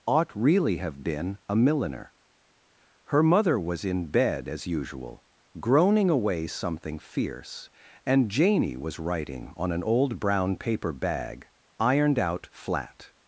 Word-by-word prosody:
Ought 155 Hz, +6 st, +3 dB
really 140 Hz, -, +3 dB
have 80 Hz, -7 st, -7 dB
been 85 Hz, +6 st, -4 dB
a 100 Hz, -, -2 dB
milliner. 120 Hz, -, +1 dB, 0.9 s
Her 145 Hz, -, +3 dB
mother 165 Hz, -, +5 dB
was 85 Hz, +1 st, -4 dB
in 90 Hz, -3 st, -2 dB
bed 75 Hz, -, +1 dB
as -, -, -7 dB
usual, 65 Hz, -7 st, -6 dB, 0.4 s
groaning 180 Hz, -, +5 dB
away 105 Hz, -, +1 dB
something 80 Hz, -1 st, -5 dB
fierce, -, -, -7 dB, 0.4 s
and 130 Hz, -4 st, +3 dB
Janey 165 Hz, -, +3 dB
was 75 Hz, +5 st, -7 dB
writing 80 Hz, -7 st, -5 dB
on 90 Hz, +1 st, -2 dB
an 85 Hz, +1 st, -3 dB
old 120 Hz, +3 st, +1 dB
brown 95 Hz, -2 st, +1 dB
paper 110 Hz, -6 st, -3 dB
bag, 70 Hz, -, -5 dB, 0.3 s
ironed 140 Hz, +5 st, +3 dB
out 90 Hz, -7 st, -2 dB
flat. -, -, -7 dB
100 Hz, 135 wpm, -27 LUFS, 80-140 Hz, 0.9 s, mother